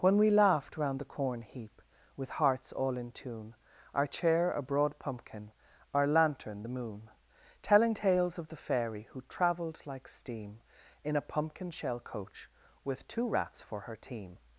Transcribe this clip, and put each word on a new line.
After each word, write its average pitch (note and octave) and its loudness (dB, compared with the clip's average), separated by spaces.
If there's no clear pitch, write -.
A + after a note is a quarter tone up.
When G3 6
we G#3+ 6
laughed G3+ 4
round C#3 0
the C3+ -8
corn B2 -2
heap, A2+ -12
with - -8
hearts C3+ 2
all C3 0
in A#2+ -6
tune, A2+ -10
Our D3 0
chair E3+ 2
a - -2
broad C#3+ 2
pumpkin, A2 -8
our C#3+ 4
lantern C#3+ 2
the A2 -8
moon, A2 -6
Telling A3 6
tales F3+ 2
of D#3+ -6
the D3+ -10
fairy A#2 -2
who B2+ -12
travelled E3+ -2
like C3+ -10
steam A2 -8
In D3+ 0
a D3 2
pumpkin D#3+ -4
shell B2 -2
coach, - -8
with C3+ -4
two A#3+ -2
rats G2+ 0
for - -8
her A#2 -8
team! G2 -10